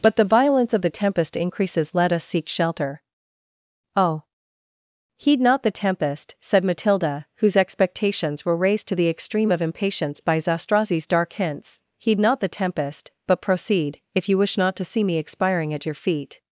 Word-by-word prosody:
But 220 Hz, -1 st, +5 dB
the 220 Hz, -, +5 dB
violence 245 Hz, +3 st, +4 dB
of 220 Hz, -, +3 dB
the 175 Hz, -, +1 dB
tempest 175 Hz, -2 st, -1 dB
increases 170 Hz, -2 st, -1 dB
let 175 Hz, 0 st, +2 dB
us 170 Hz, -2 st, +1 dB
seek 165 Hz, -3 st, -1 dB
shelter." 160 Hz, -4 st, -1 dB, 0.9 s
"Oh! 165 Hz, -6 st, +1 dB, 0.9 s
heed 290 Hz, -1 st, +3 dB
not 255 Hz, +2 st, +4 dB
the 225 Hz, -, +2 dB
tempest," 185 Hz, -8 st, -2 dB
said 195 Hz, -2 st, +3 dB
Matilda, 175 Hz, -5 st, 0 dB
whose 210 Hz, -3 st, +2 dB
expectations 185 Hz, -4 st, +1 dB
were 170 Hz, -1 st, 0 dB
raised 195 Hz, +4 st, +1 dB
to 195 Hz, -, -1 dB
the 175 Hz, -2 st, +2 dB
extreme 215 Hz, +5 st, -1 dB
of 175 Hz, -1 st, +1 dB
impatience 165 Hz, -3 st, -2 dB
by 160 Hz, -1 st, +1 dB
Zastrozzi's 170 Hz, +1 st, 0 dB
dark 170 Hz, -1 st, 0 dB
hints 170 Hz, -8 st, -5 dB, 0.2 s
"heed 220 Hz, -2 st, +1 dB
not 235 Hz, +6 st, +3 dB
the 195 Hz, -, -2 dB
tempest, 165 Hz, -6 st, -4 dB, 0.2 s
but 185 Hz, -, +2 dB
proceed, 185 Hz, -6 st, 0 dB
if 190 Hz, +1 st, 0 dB
you 195 Hz, -1 st, +3 dB
wish 200 Hz, +1 st, +2 dB
not 185 Hz, 0 st, +1 dB
to 185 Hz, -, -3 dB
see 220 Hz, +5 st, 0 dB
me 180 Hz, -5 st, 0 dB
expiring 170 Hz, 0 st, -1 dB
at 150 Hz, -1 st, -6 dB
your 155 Hz, -2 st, -4 dB
feet." 150 Hz, -3 st, -4 dB
185 Hz, 175 wpm, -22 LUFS, 165-205 Hz, 0.9 s, But